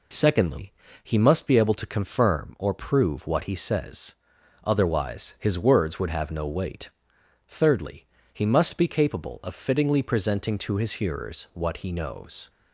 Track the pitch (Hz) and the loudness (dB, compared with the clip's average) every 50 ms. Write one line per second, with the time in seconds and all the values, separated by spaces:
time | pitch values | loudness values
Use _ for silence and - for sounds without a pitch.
0 | _ _ - - - 151 151 - 95 82 65 - - - _ _ _ - - - | _ _ -2 2 2 4 4 4 2 2 -2 -6 -12 -14 _ _ _ -20 -20 -20
1 | _ - 117 107 107 127 160 - - - 131 117 110 107 107 - - - - 110 | _ 0 2 4 6 6 6 4 4 4 4 6 6 4 2 -2 -2 -6 -4 -4
2 | 98 - - - 123 104 82 71 - - - - 95 101 92 - - - 143 139 | -4 -2 0 2 4 4 2 0 -4 -12 -10 -4 -2 -2 -2 -4 -4 0 2 2
3 | 120 82 73 80 - - 80 78 - - 98 - - - 110 90 - - - - | 2 2 0 -4 -4 -2 -2 -2 -2 -4 -6 -4 -2 -2 -2 -2 -4 -6 -10 -10
4 | - - - _ _ _ _ _ _ _ _ _ _ 107 107 98 95 85 80 76 | -10 -12 -14 _ _ _ _ _ _ _ _ _ _ -2 2 2 2 2 2 -2
5 | 69 62 - - - - - _ - 107 87 87 92 123 135 104 80 80 80 - | -2 -4 -8 -10 -10 -12 -12 _ -2 -2 -2 2 2 4 4 4 2 0 -4 -4
6 | 92 80 78 82 78 78 80 76 76 73 73 90 92 - - - - - _ _ | -4 -2 -2 -2 -4 -4 -4 -4 -4 -4 -4 -4 -4 -6 -6 -10 -16 -18 _ _
7 | _ _ _ _ _ _ _ _ _ _ - - 160 156 135 95 78 67 - - | _ _ _ _ _ _ _ _ _ _ -2 2 4 4 4 2 -2 -10 -12 -16
8 | _ _ _ _ _ _ _ - 107 107 117 147 170 - - - 175 165 - 156 | _ _ _ _ _ _ _ -2 2 4 4 4 4 2 0 -2 -2 0 2 0
9 | 151 143 - 90 - 64 62 - - 92 - - - - 131 143 147 143 147 143 | 0 0 0 -6 -8 -10 -12 -10 -12 -12 -12 -8 -2 -2 0 2 2 2 2 0
10 | 127 - 131 110 92 104 104 98 - 113 107 98 - - 101 98 113 113 - - | 0 0 -2 0 0 0 -2 0 -2 -2 -4 -4 -2 -2 0 0 0 -2 -2 -2
11 | 110 87 73 - 60 55 - - - _ _ 87 82 85 80 - - 92 87 85 | -2 -2 -2 -4 -8 -8 -10 -12 -14 _ _ -4 -2 -2 -2 -4 -6 -6 -4 -4
12 | 78 67 53 50 50 - - - - - _ _ _ _ | -4 -6 -8 -10 -14 -14 -14 -14 -14 -16 _ _ _ _